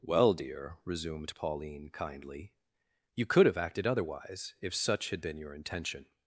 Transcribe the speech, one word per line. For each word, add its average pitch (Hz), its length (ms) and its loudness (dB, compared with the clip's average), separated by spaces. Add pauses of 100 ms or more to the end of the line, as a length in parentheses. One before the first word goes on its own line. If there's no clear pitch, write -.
"Well, 98 300 8
dear," 69 520 -6
resumed 80 500 -4
Pauline, 76 560 -6
kindly, 71 640 -10 (640)
"you 117 100 0
could 180 200 8
have 92 120 4
acted 87 280 -2
otherwise, 92 760 -2
if 90 120 -4
such - 360 0
had 87 120 -4
been 80 160 -4
your 76 180 -10
intention. 76 520 -6 (200)